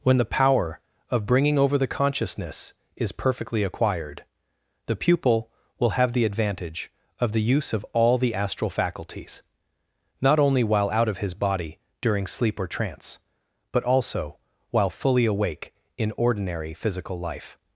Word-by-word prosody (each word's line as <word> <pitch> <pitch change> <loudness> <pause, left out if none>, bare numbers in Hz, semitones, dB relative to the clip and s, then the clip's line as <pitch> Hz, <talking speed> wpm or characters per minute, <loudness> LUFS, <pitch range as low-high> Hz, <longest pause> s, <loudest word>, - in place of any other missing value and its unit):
When 130 0 +5
the 120 -3 0
power 130 -12 +3 0.3
of 110 -4 0
bringing 140 +4 +4
over 140 +1 +4
the 135 -2 -1
consciousness 140 -1 0 0.2
is - - -1
perfectly 115 -4 -1
acquired 90 -8 -2 0.6
the - - 0
pupil 120 -10 +2 0.3
will 120 -2 +2
have 125 0 +2
the 120 -2 +3
advantage 100 -6 -3 0.3
of 120 -3 0
the 110 - +2
use 130 +7 +3
of 110 -2 -2
all 115 +2 +5
the 125 -2 0
astral 100 -1 -1
faculties, - - -4 0.8
not 135 +3 +4
only 135 -3 +4
while 105 -2 +2
out 110 +3 +2
of 105 -4 -2
his 95 -3 -2
body 95 -5 -2 0.2
during 100 -3 +1
sleep 110 +3 +1
or 95 - -2
trance, - - -3 0.5
but - - +1
also 125 - +1 0.3
while - - +3
fully 125 -3 +2
awake 100 -7 -2 0.3
in 110 -1 0
ordinary 95 -9 -1
physical 90 -1 -3
life. 85 -3 -8
110 Hz, 150 wpm, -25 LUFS, 100-125 Hz, 0.8 s, When